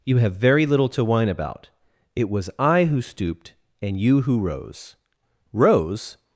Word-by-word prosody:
"You 130 -1 +1
have 110 -6 +1
very 130 +9 +4
little 140 -3 +2
to 125 -3 -2
whine 115 -1 +1
about. 90 - -8 0.5
It 115 -4 -2
was 100 -3 -4
I 165 +6 +4
who 145 -6 0
stooped 85 -7 -8 0.3
and 100 -1 -5
you 130 +6 +3
who 130 -3 0
rose." 95 -4 -8 0.6
"Rose!" 95 +8 +1
120 Hz, 160 wpm, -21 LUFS, 100-135 Hz, 0.6 s, very